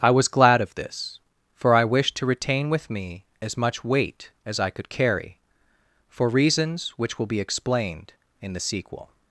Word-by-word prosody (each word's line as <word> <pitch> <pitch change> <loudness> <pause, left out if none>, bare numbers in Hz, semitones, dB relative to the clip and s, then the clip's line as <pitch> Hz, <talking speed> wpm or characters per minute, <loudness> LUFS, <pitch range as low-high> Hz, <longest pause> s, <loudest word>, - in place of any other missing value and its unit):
I 115 - +8
was 130 +1 +5
glad 120 -3 +7
of 100 - -5
this, - - -8 0.4
for 120 -1 +5
I 115 0 +6
wished 130 +4 +1
to - - -3
retain 135 +3 -1
with 160 0 -2
me 95 -4 -9 0.2
as 110 -1 -6
much 120 -1 -2
weight 130 +2 -2 0.2
as - - -3
I - - 0
could - - -12
carry, - - -1 0.7
for 125 - -1
reasons 155 +6 +2
which 115 +1 -4
will 115 - -2
be 110 0 -3
explained 100 -3 -3 0.3
in 95 -1 -10
the 90 - -7
sequel. - - -6
120 Hz, 180 wpm, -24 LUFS, 110-135 Hz, 0.7 s, I